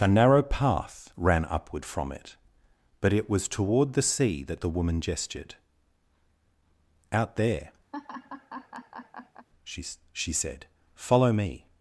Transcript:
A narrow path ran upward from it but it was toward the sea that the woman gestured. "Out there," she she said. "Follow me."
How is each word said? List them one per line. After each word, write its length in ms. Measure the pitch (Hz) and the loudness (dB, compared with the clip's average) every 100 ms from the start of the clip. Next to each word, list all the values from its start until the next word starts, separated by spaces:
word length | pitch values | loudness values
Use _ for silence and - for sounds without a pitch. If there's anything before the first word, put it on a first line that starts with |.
A 40 | 98 | 6
narrow 340 | 101 123 139 | 6 8 6
path 720 | 143 - 139 85 - - - - | 4 0 2 0 -4 -16 -20 0
ran 260 | 87 85 80 | 2 4 2
upward 380 | 85 - 78 | -4 -6 -12
from 280 | - - 69 | -8 -6 -6
it 240 | 67 - - _ _ _ _ _ _ | -8 -16 -20 _ _ _ _ _ _
but 120 | 101 | 2
it 160 | 104 107 | 2 2
was 200 | 98 - | -2 0
toward 440 | - 98 120 143 | -4 0 2 2
the 160 | 131 - | 0 -2
sea 340 | - 127 76 | 0 0 -2
that 140 | 67 82 | -6 -6
the 100 | 87 | -4
woman 300 | 85 85 82 | -2 0 0
gestured. 560 | 85 82 - 73 - - _ _ _ _ _ _ _ _ _ _ _ _ _ _ _ | -2 -6 -8 -12 -14 -20 _ _ _ _ _ _ _ _ _ _ _ _ _ _ _
"Out 240 | 107 113 | -2 -2
there," 360 | - 113 85 - _ _ 285 - 254 - 285 _ 269 - - - - 247 - 254 - _ _ | 0 0 -2 -8 _ _ -16 -14 -16 -16 -20 _ -18 -16 -20 -18 -20 -20 -20 -20 -20 _ _
she 200 | - - - - _ | -16 -14 -14 -16 _
she 200 | - - | -10 -6
said. 340 | 78 73 65 - _ _ | -4 -6 -10 -20 _ _
"Follow 380 | - - 127 127 | -18 2 4 6
me." 340 | 107 98 62 _ _ | 2 -2 -6 _ _